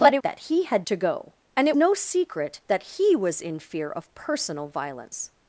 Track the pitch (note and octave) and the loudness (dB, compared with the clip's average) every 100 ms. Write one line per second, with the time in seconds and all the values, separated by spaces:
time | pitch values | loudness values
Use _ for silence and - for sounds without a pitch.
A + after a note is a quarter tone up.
0 | C#4+ C4+ - - - D#4+ F4+ G#3+ E3+ F#3 | 8 6 0 -6 -2 0 2 -2 0 -2
1 | F3+ C#3+ - _ _ - D4 C#4+ E4+ G4+ | 0 -2 -8 _ _ 0 2 4 4 2
2 | - F4+ F4 - D3 - - F#3+ - - | 0 -2 -2 -4 -6 -8 -2 -2 -2 0
3 | G#4 D#4 F#3 - E3+ D#3+ - D#3+ D3 - | 2 4 0 -4 -8 -10 -8 -8 -6 -8
4 | - - - D4+ - D3 D3 D3 C#3+ B2+ | -12 -14 -6 -4 -4 -8 -8 -8 -8 -10
5 | A#2+ - - _ | -14 -12 -14 _